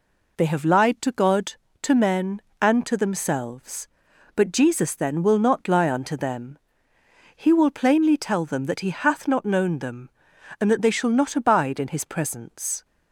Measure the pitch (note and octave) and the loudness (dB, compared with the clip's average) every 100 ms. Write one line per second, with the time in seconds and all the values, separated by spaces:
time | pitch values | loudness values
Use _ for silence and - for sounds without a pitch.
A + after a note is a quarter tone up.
0 | _ _ _ - E3 D#3 D#3+ F#3 A3+ A#3+ | _ _ _ -2 -2 0 2 4 4 0
1 | C4 - F#3+ G3 G3 - _ _ - B3+ | -6 0 2 2 -2 -16 _ _ 0 2
2 | G3+ F#3 F#3 G3+ _ _ G#3 A#3 - A3 | 4 0 -4 -8 _ _ 2 2 0 -2
3 | G#3 F#3+ - C#3 A#2+ B2+ - - - _ | -2 -2 -4 -4 -4 -12 -16 -16 -16 _
4 | _ _ _ - G3+ G3+ D4+ E4 D#3 - | _ _ _ -2 0 4 2 2 -4 -4
5 | C#3+ D3+ F#3+ G#3+ A#3 B3+ - F3+ E3 B2+ | -4 0 2 2 2 0 0 0 2 -2
6 | C3 D3 C3+ B2 B2 C#3+ _ _ _ _ | -4 -6 -4 -6 -12 -20 _ _ _ _
7 | _ _ _ _ D4+ E4 D4+ - B3+ D#4 | _ _ _ _ 2 4 2 2 2 4
8 | D#4 D4 - G3 D#3+ C3+ C3+ - F#3+ - | 4 2 0 -2 -2 -4 -4 -4 -6 -2
9 | D4 D4 - C4 G#3 F#3+ F#3 D3+ B2+ A#2+ | -2 -2 -2 -2 0 0 0 -4 -6 -10
10 | B2+ _ _ _ - - G#3 A3 A3+ - | -18 _ _ _ -20 -4 0 2 2 0
11 | A#3+ A#3 C#4+ D4 A#3+ G#3 C3+ C3+ C3+ D#3 | 0 0 0 0 2 2 2 -4 -6 -6
12 | - - - A#2+ - - - - _ _ | -6 -6 -6 -8 -16 -12 -10 -10 _ _
13 | _ | _